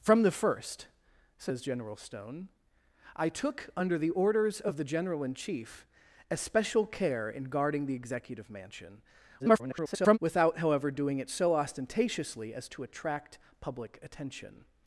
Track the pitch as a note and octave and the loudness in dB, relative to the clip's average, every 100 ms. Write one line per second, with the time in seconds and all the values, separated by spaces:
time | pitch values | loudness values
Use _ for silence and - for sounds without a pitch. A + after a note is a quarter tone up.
0 | - A3+ G#3 - G#3 A2 - - - _ | 6 6 6 4 0 0 -6 -12 -16 _
1 | _ _ _ _ - B2+ C#3+ B2 A2 G#2 | _ _ _ _ -6 -4 -4 -6 -6 -10
2 | - A2 G#2 D3+ F#3+ _ _ _ _ _ | -12 -12 -12 -12 -14 _ _ _ _ _
3 | - - D#3+ - C#4+ - - - F#3 E3+ | -16 -2 -2 0 -4 -4 -10 -4 0 2
4 | D#3+ F3+ G3 G#3+ G#3+ G3+ G#3 C#3+ C#3 D#3+ | 2 2 4 4 2 0 -4 -2 -2 -2
5 | F#3 D#3 C3+ C3 - C#3+ A2+ - - _ | -2 -2 -2 -4 -4 -6 -6 -16 -20 _
6 | _ - - E3+ - A3 G#3 A3+ G#3+ - | _ -20 -6 -6 0 0 2 0 0 0
7 | F3+ A#2+ A2 A#2+ C3+ C#3+ D3 D3 C#3 C3 | 0 0 -4 -6 -4 0 0 0 -2 -4
8 | A#2+ B2 - A2+ G#2 G2+ F#2 - E2+ G2+ | -6 -8 -8 -12 -10 -14 -12 -16 -16 -20
9 | _ _ - - C#3 A3 C3 - D#3 - | _ _ -20 -4 6 6 6 -6 -4 4
10 | F#3+ A3 E3 F3+ E3 D#3+ D#3+ C#3+ C#3+ C3+ | 6 6 4 4 4 4 2 4 2 0
11 | C#3+ C#3 B2+ - F3 D#3 C#3+ - C3 A3 | 0 0 -4 0 2 2 0 -6 -4 0
12 | A#3 - D3 A#2 A2 A2+ - - B2+ - | 0 0 -6 -8 -8 -10 -12 -12 -12 -6
13 | D#3+ D3 - - - _ D3 B2+ A2 - | -4 -4 -8 -20 -20 _ -10 -8 -10 -12
14 | B2 - C#3 - G2+ G#2 - _ | -18 -10 -10 -10 -16 -20 -20 _